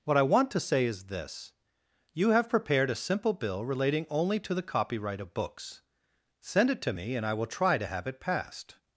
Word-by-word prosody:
What 150 -1 +3
I 140 - +7
want 265 - +5
to 190 - 0
say 130 -5 +2
is 105 -5 -4
this: 95 -4 -9 0.6
you 185 +8 +2
have 230 +1 +5
prepared 145 - +3
a 120 - -1
simple 195 - 0
bill 105 - -4
relating 135 +5 0
only 170 +8 +1
to 185 - -4
the 185 - -1
copyright 105 - -3
of 95 -4 -12
books; - - -7 0.6
send 210 +7 +3
it 275 - -1
to - - -1
me 105 +7 -5
and 110 -3 -3
I 110 - 0
will 115 +1 -2
try 180 +6 +2
to 105 - -4
have 95 +1 -6
it 130 0 -7
passed. 180 -1 -5
135 Hz, 215 wpm, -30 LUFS, -, 0.6 s, I